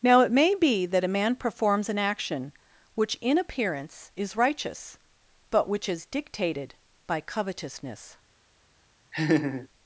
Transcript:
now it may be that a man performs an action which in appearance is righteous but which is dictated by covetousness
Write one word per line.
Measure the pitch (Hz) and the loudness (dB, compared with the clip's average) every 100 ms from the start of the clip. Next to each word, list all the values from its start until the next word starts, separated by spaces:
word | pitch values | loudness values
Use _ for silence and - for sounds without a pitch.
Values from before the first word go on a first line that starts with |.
now | 247 247 | 8 6
it | 240 | 6
may | 247 330 | 4 4
be | 392 320 208 180 | 4 2 2 2
that | 185 | 0
a | 185 | 2
man | 196 208 | 0 0
performs | 247 240 - 214 202 214 | -2 -4 0 0 0 0
an | 208 | -2
action | 202 208 - 147 135 _ _ _ _ | -2 -2 -4 -6 -6 _ _ _ _
which | - 214 - | -4 -2 -2
in | 233 311 | 0 0
appearance | 359 - 208 143 147 - - | 0 -4 -4 -4 -8 -16 -16
is | - 202 | -8 -6
righteous | 214 254 294 - - - - _ _ _ _ _ | 0 0 0 -8 -10 -16 -20 _ _ _ _ _
but | 214 - | 0 2
which | 202 - | -4 -2
is | 170 - | -6 -4
dictated | 277 294 - 180 143 131 - _ _ - | -8 -8 -4 -4 -4 -10 -16 _ _ -6
by | 160 | -6
covetousness | - 226 190 180 143 - 135 104 - - _ _ _ _ _ _ _ _ _ - 156 156 147 131 123 _ | -4 -6 -4 -6 -12 -10 -12 -12 -16 -20 _ _ _ _ _ _ _ _ _ -4 2 2 2 -6 -10 _